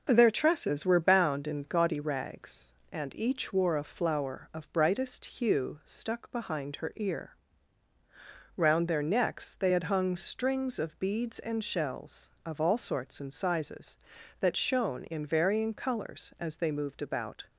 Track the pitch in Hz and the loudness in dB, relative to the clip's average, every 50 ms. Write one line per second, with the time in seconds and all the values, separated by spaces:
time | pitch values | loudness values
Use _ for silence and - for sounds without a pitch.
0 | _ - 240 208 240 226 226 - - 311 349 - - - 147 147 - 185 180 175 | _ 6 8 8 8 8 6 4 4 4 2 4 0 -2 -2 0 4 4 4 6
1 | 170 - 190 190 180 156 139 143 143 147 147 147 143 - - 170 170 170 156 147 | 6 6 6 6 6 4 2 0 -2 -4 -4 -4 -6 -2 2 2 2 2 2 -2
2 | 147 151 139 135 123 - - - - - - - - - _ _ _ _ - 165 | -2 -2 -2 -2 -4 -6 -10 -14 -14 -16 -16 -16 -18 -20 _ _ _ _ -6 -6
3 | 147 139 - - 220 247 262 - - - - 190 185 175 160 147 147 - - - | -6 -6 -4 -2 -2 -2 -2 -2 -6 -2 0 2 2 4 2 0 -2 -4 -4 -2
4 | 175 165 156 147 139 135 131 - - - - 160 - _ - 165 156 165 202 254 | 0 0 2 0 -2 -2 -6 -8 -12 -12 -12 -12 -12 _ 2 4 4 4 4 0
5 | 262 254 - - - - - - 240 226 175 139 127 127 151 151 _ - - - | -2 -4 -6 -14 -14 -16 -6 -2 2 4 4 2 2 -2 -6 -10 _ -16 -16 -8
6 | - - 233 233 - - - 233 220 - 160 147 139 143 147 - - - - - | -4 -4 -4 -6 -8 -8 -8 -8 -4 -4 -4 -4 -4 -6 -6 -6 -6 -8 -4 -4
7 | 214 196 165 135 - - - _ _ _ _ _ _ _ _ _ _ _ _ _ | -2 -2 -2 -4 -6 -12 -18 _ _ _ _ _ _ _ _ _ _ _ _ _
8 | _ _ _ - - - - - - - - - 170 156 156 170 170 160 170 151 | _ _ _ -20 -20 -20 -20 -20 -20 -14 -2 2 4 4 4 4 2 2 0 0
9 | 147 151 190 247 220 135 - - - - - _ 190 185 180 180 160 156 196 190 | 0 2 2 2 2 0 -2 -6 -14 -14 -6 _ 0 2 2 2 0 0 0 0
10 | 185 185 180 175 - - - - 254 262 269 262 262 262 - - 156 156 - _ | 2 0 -2 -4 -6 -10 -6 -2 -2 -2 0 0 -2 -4 -2 -4 -4 -4 -4 _
11 | 190 190 202 226 240 226 - - - 226 226 226 208 - - 180 151 135 127 123 | -4 -2 -2 -2 -4 -4 -6 -10 -6 -4 -4 -4 -4 -4 -2 -2 -2 -2 -4 -6
12 | - - - - - _ _ _ _ 165 151 143 156 170 214 240 - - 151 131 | -10 -14 -14 -16 -16 _ _ _ _ -8 -2 0 2 2 2 2 0 -2 -2 -2
13 | 127 _ - - 143 135 - - - 180 175 165 151 - - - - - - _ | -2 _ -8 -8 -8 -8 -6 -2 0 0 0 0 -2 -6 -10 -12 -14 -16 -16 _
14 | _ - - - - - - _ - 180 - - - - 262 254 233 160 127 127 | _ -20 -20 -20 -20 -20 -6 _ 0 2 2 2 0 0 0 0 0 0 -2 -4
15 | - - 165 156 151 147 165 156 165 190 214 220 220 220 214 - - 262 240 220 | -6 -6 -6 -6 -2 0 2 2 4 4 2 2 0 -2 -4 -4 -2 -2 -2 -2
16 | - - - - - - - - - 160 151 - 175 160 147 147 147 143 - - | -4 -6 -10 -12 -14 -14 -10 -6 -6 -6 -2 0 0 0 0 0 -2 -4 -4 -6
17 | 147 131 - 123 110 107 - - - _ _ | -6 -4 -2 -4 -4 -4 -8 -12 -18 _ _